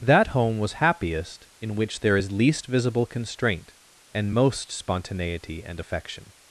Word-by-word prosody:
That 145 - +7
home 115 -4 +2
was 105 0 -2
happiest 90 - 0
in 110 -2 -6
which 110 0 -2
there 105 -3 +4
is 100 0 0
least 130 +11 +3
visible 125 -2 +2
constraint 115 -4 -3 0.4
and 105 0 -2
most 125 +1 +2
spontaneity 85 -3 -5
and 85 0 -10
affection. 80 - -8
110 Hz, 150 wpm, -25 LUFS, 95-125 Hz, 0.4 s, That